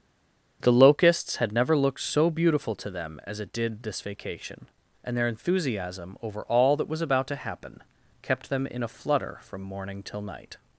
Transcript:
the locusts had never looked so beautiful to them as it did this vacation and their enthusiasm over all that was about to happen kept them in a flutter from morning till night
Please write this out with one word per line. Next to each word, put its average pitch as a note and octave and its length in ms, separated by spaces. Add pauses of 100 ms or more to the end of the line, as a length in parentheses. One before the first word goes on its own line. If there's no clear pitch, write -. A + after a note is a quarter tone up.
(640)
the B2 80
locusts C#3+ 680
had A2 140
never B2 240
looked C3+ 260
so D#3 280
beautiful D#3 460
to - 160
them D#2+ 340
as G#2 140
it G2+ 120
did A#2 300
this G#2+ 180
vacation - 680 (360)
and A#2+ 140
their A#2+ 120
enthusiasm G#2 960
over G#2 280
all B2+ 260
that D3 140
was D#3 100
about C#3 280
to C#3+ 80
happen F2+ 420 (440)
kept - 280
them C3+ 160
in B2 180
a A2+ 40
flutter - 560
from F#2+ 180
morning G2 420
till G#2 180
night D2+ 360 (200)